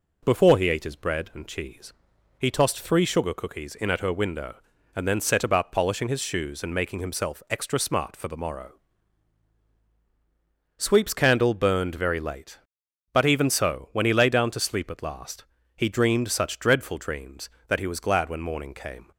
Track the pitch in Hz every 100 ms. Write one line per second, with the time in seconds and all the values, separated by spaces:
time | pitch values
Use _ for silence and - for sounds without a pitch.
0 | _ _ - 123 185 117 90 78 80 73
1 | 87 80 80 85 73 - 69 - - _
2 | _ _ _ _ 131 - 139 - - 165
3 | 180 131 87 - - - 73 - 104 90
4 | 95 87 101 78 65 - _ _ _ -
5 | 92 104 - 107 101 95 - - 90 101
6 | 120 135 - 92 73 71 85 90 90 95
7 | 92 - 87 73 - - - 139 - 104
8 | 71 - - 80 82 67 64 _ _ _
9 | _ _ _ _ _ _ _ _ _ _
10 | _ _ _ _ _ _ _ _ - 208
11 | 214 - 139 120 120 104 98 92 90 82
12 | 87 82 78 69 - - _ _ _ _
13 | _ 127 143 143 139 - 92 67 67 107
14 | 113 113 123 120 117 123 - 101 - -
15 | 78 67 - - _ _ _ _ 113 110
16 | 117 117 117 - 87 - 117 131 - 82
17 | - 73 65 69 - _ _ 92 95 85
18 | 98 95 80 80 82 78 69 - - 62
19 | -